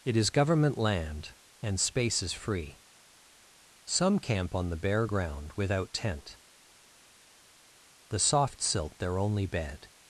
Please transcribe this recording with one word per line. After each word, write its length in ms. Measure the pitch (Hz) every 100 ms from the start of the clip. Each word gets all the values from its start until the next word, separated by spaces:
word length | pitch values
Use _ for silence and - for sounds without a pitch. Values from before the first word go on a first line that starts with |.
It 140 | 135 113
is 140 | 104
government 480 | 143 147 160 151 120
land 560 | 107 95 78 76 - - - -
and 180 | 107 95
space 440 | - 135 120 -
is 100 | 90
free. 460 | - - 95 73 - - - - - - - - - - -
Some 320 | - - 185 202
camp 380 | - 101 90
on 160 | 92 90
the 100 | 82
bare 240 | 98 107
ground 480 | 113 104 87 73 76 -
without 360 | 98 98 90
tent, 440 | - 110 76 - - - - - - - - - - - - - - - - - - -
the 80 | 104
soft 420 | - 147 139 -
silt 380 | - 101 76 -
their 200 | 92 92
only 280 | 104 104 95
bed. 420 | 90 76 73 - -